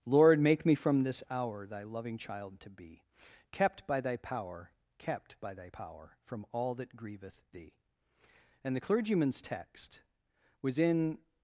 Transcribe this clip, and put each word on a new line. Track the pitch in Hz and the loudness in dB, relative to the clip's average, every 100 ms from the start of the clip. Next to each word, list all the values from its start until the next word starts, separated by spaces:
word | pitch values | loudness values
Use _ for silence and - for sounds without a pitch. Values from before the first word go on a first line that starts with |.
"Lord, | - 143 160 156 | 6 8 10 8
make | 147 156 | 6 6
me | 170 | 4
from | 147 156 139 | 4 4 2
this | 131 127 - | 2 -4 -6
hour | 127 120 104 101 | -6 -4 -6 -10
Thy | 104 | -10
loving | 107 113 117 113 | -8 -8 -8 -10
child | - 101 98 95 | -8 -10 -10 -14
to | 104 | -18
be, | 95 82 80 _ _ - - _ | -18 -18 -20 _ _ -20 -20 _
Kept | - 196 - | 0 0 0
by | - 135 | -2 -2
Thy | 127 123 | 0 -4
power, | - 123 92 87 87 _ _ _ | -4 -6 -6 -12 -14 _ _ _
Kept | - 131 _ - | -6 -6 _ -12
by | 104 | -12
Thy | 95 90 | -12 -14
power, | - 90 78 78 _ | -12 -12 -14 -18 _
From | - 113 101 | -14 -12 -8
all | 120 127 | -6 -6
that | 123 123 117 | -6 -10 -12
grieveth | 113 104 95 - _ | -14 -12 -16 -18 _
Thee." | 90 76 _ _ _ _ _ _ _ _ _ | -18 -18 _ _ _ _ _ _ _ _ _
And | 135 | -4
the | 127 | -4
clergyman's | - 220 220 196 139 - | 0 0 2 2 2 0
text | - 107 - - - - _ _ _ _ _ _ | -6 -10 -10 -16 -18 -18 _ _ _ _ _ _
was | 135 131 | -4 2
in | 170 165 160 156 _ _ | 2 2 0 -4 _ _